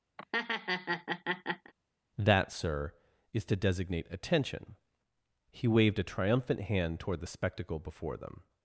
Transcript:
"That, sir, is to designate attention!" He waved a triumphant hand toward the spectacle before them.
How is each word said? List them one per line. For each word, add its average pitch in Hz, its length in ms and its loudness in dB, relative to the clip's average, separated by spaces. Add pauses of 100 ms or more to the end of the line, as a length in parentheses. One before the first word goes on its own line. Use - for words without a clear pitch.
(2250)
"That, 101 340 4
sir, 76 420 -4 (380)
is 107 140 -4
to 104 100 2
designate 92 560 0
attention!" - 640 -2 (760)
He - 160 -8
waved 110 320 6
a 95 60 0
triumphant 113 560 2
hand 90 400 0
toward 85 220 -2
the 82 60 -6
spectacle 87 520 -4
before 78 380 -8
them. - 260 -14 (220)